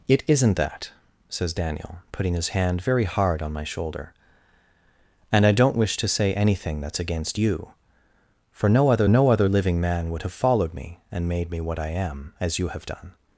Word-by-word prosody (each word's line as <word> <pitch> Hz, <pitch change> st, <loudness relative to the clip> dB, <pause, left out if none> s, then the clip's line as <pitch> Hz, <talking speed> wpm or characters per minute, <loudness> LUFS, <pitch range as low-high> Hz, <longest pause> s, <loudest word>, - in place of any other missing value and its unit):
"'It 135 Hz, +1 st, +4 dB
isn't 130 Hz, -10 st, +4 dB
that,' -, -, -4 dB, 0.4 s
says 85 Hz, -3 st, -3 dB
Daniel, 80 Hz, 0 st, -6 dB
putting 95 Hz, -3 st, -3 dB
his 85 Hz, -1 st, -1 dB
hand 90 Hz, -2 st, -1 dB
very 125 Hz, +2 st, +1 dB
hard 90 Hz, -3 st, 0 dB
on 75 Hz, -1 st, -6 dB
my 75 Hz, 0 st, -6 dB
shoulder; 80 Hz, +1 st, -7 dB, 1.2 s
'and 105 Hz, -1 st, +6 dB
I 105 Hz, -, +8 dB
don't 125 Hz, +6 st, +4 dB
wish 110 Hz, -4 st, +1 dB
to 110 Hz, -, -1 dB
say 100 Hz, -1 st, +2 dB
anything 95 Hz, -7 st, 0 dB
that's 75 Hz, +3 st, -5 dB
against 85 Hz, +2 st, -4 dB
you, 105 Hz, -2 st, -1 dB, 0.8 s
for 105 Hz, -, 0 dB
no 135 Hz, +6 st, +5 dB
other 110 Hz, -5 st, +4 dB
no 130 Hz, +6 st, +6 dB
other 105 Hz, -5 st, +4 dB
living 95 Hz, -3 st, +1 dB
man 85 Hz, -1 st, -2 dB
would 80 Hz, -1 st, -6 dB
have 90 Hz, -, -6 dB
followed 105 Hz, -10 st, +1 dB
me 85 Hz, +1 st, -13 dB
and 85 Hz, -3 st, -3 dB
made 85 Hz, 0 st, -3 dB
me 85 Hz, -1 st, -6 dB
what 80 Hz, 0 st, -5 dB
I 80 Hz, 0 st, -5 dB
am 80 Hz, -4 st, -6 dB
as 85 Hz, -2 st, -1 dB
you 90 Hz, -2 st, -2 dB
have -, -, -11 dB
done. -, -, -12 dB
90 Hz, 195 wpm, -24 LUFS, 85-105 Hz, 1.2 s, I